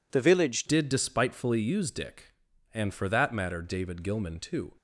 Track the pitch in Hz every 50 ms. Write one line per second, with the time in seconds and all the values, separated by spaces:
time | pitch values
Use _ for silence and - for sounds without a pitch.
0 | _ _ - 139 120 160 185 180 170 131 113 - - - 143 160 151 139 135 127
1 | - - - 113 120 - - - - 123 117 117 104 117 180 214 185 117 - -
2 | 73 - - - - - _ _ _ _ _ _ _ _ - 113 107 101 - -
3 | 104 95 101 117 143 139 117 104 92 90 87 85 85 85 98 92 92 87 90 85
4 | 85 98 104 113 101 82 82 82 - - - 147 87 80 - _